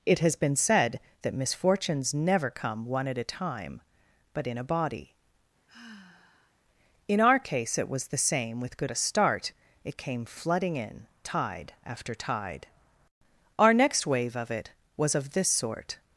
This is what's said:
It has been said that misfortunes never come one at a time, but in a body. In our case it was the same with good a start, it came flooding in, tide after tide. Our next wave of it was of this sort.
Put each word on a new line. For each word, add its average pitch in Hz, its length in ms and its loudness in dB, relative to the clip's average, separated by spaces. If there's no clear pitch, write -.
It 180 140 4
has 156 160 4
been 143 200 2
said 139 440 2
that 117 120 -4
misfortunes 143 800 0
never 156 360 2
come 113 360 -6
one 131 220 -2
at 127 120 -4
a 120 40 -4
time, 113 580 -8
but 143 140 -4
in 117 100 -4
a 123 60 -6
body. 151 500 -2
In 208 120 4
our 254 200 8
case - 380 -2
it - 120 -2
was 135 180 -4
the 139 100 -4
same 117 420 0
with 123 180 -8
good 139 140 -4
a 117 40 -6
start, 156 560 2
it - 140 -8
came 120 280 -6
flooding 170 520 -2
in, 110 300 -8
tide 110 480 -6
after 120 300 -8
tide. 101 520 -6
Our 220 140 8
next 262 340 4
wave 123 300 0
of 117 140 -4
it 113 200 -4
was 147 180 2
of 139 180 -2
this 185 160 2
sort. - 500 -4